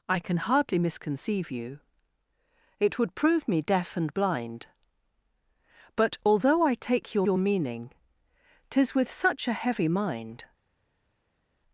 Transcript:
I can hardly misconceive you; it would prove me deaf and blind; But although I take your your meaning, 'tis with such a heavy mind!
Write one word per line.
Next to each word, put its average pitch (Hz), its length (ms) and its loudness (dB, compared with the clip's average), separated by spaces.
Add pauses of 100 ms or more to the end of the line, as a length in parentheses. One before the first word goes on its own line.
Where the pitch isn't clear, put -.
I 185 120 0
can 175 180 -2
hardly 247 420 2
misconceive 170 720 -2
you; 123 280 -8 (1000)
it 208 180 2
would 233 160 0
prove 330 340 2
me 170 140 2
deaf 180 340 -2
and 160 180 -2
blind; 123 540 -2 (1300)
But 220 300 0
although 254 380 4
I 285 100 2
take - 400 -2
your 185 140 2
your 185 140 2
meaning, 156 560 -2 (760)
'tis 269 240 2
with 254 160 2
such - 380 -2
a 233 60 -2
heavy 220 340 -2
mind! 127 600 -4 (1300)